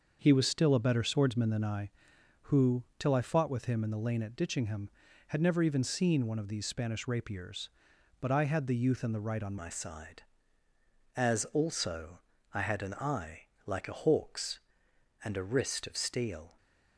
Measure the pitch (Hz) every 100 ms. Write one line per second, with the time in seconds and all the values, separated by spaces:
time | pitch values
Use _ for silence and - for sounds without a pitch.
0 | _ _ 151 135 123 - 160 131 123 120
1 | 107 147 135 117 113 110 107 101 101 _
2 | - _ _ _ - 143 127 123 - _
3 | 151 131 - 165 151 127 - 113 110 107
4 | 117 117 107 117 170 156 107 107 101 _
5 | _ - _ 151 175 170 165 139 123 -
6 | 180 151 113 113 101 107 - - 117 110
7 | - 120 - 95 90 98 - _ _ _
8 | _ _ 127 139 147 160 135 123 127 123
9 | 120 110 107 110 101 101 85 - 95 78
10 | 80 - _ _ _ _ _ _ _ _
11 | _ - 120 110 - 156 160 - - 82
12 | 80 85 _ _ _ 104 98 104 98 98
13 | 143 127 78 82 - _ - 95 - -
14 | 160 139 - - - - _ _ _ _
15 | _ _ 113 95 92 131 - - - -
16 | - 127 117 80 78 _ _ _ _